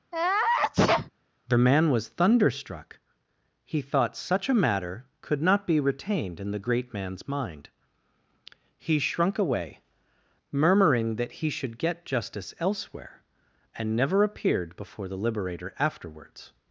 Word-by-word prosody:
The 120 - +4
man 140 +6 +5
was 115 -3 0
thunderstruck; 210 - +1 0.7
he 155 - -2
thought 140 - 0
such 190 +6 -1
a 265 - +4
matter 100 - 0 0.2
could 150 -1 -2
not 195 +4 +3
be 160 -3 +3
retained 140 - -2
in 100 +1 -5
the 105 - -3
great 120 +3 -2
man's 95 -2 -7
mind. 130 - -6 1.1
He 155 -2 0
shrunk 170 +8 0
away, 125 - -1 0.7
murmuring 145 - +4
that 120 +2 -4
he 155 - -2
should 130 -5 -5
get 170 +4 -3
justice 110 -6 -4
elsewhere, 190 +4 -5 0.5
and 110 -1 -2
never 165 - +3
appeared 90 - -2
before 105 0 -10
the 95 0 -7
Liberator 95 -4 -4
afterwards. 85 - -5
130 Hz, 125 wpm, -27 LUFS, 100-165 Hz, 1.1 s, man